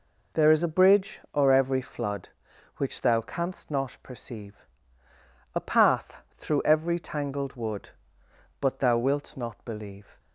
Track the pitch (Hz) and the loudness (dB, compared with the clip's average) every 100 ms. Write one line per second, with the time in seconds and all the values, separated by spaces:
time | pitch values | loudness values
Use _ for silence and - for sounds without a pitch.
0 | _ _ _ - 156 156 165 156 185 202 | _ _ _ 2 4 4 2 4 6 6
1 | - - - 147 139 135 131 131 - - | 2 -18 -6 0 4 4 2 -2 -4 -4
2 | 110 101 - _ _ - _ _ 135 - | -4 -4 -8 _ _ -20 _ _ -4 0
3 | 127 113 - - 175 180 - 143 135 - | 0 0 -2 -6 -6 -6 -6 -4 -4 -10
4 | - 123 - 113 101 - _ _ _ _ | -14 -10 -8 -8 -10 -16 _ _ _ _
5 | _ _ _ _ _ 180 - 233 196 123 | _ _ _ _ _ -8 -2 4 4 2
6 | - - _ _ - 147 - 156 160 170 | -6 -20 _ _ -2 0 2 2 2 -4
7 | - 151 143 139 139 127 110 104 - _ | -4 -6 -4 -4 -6 -6 -6 -6 -10 _
8 | _ _ _ _ _ _ 135 - 127 117 | _ _ _ _ _ _ -2 0 0 2
9 | 127 143 - - 120 - - 107 104 98 | 0 -2 -4 -8 -8 -8 -10 -8 -8 -12
10 | - - _ | -18 -20 _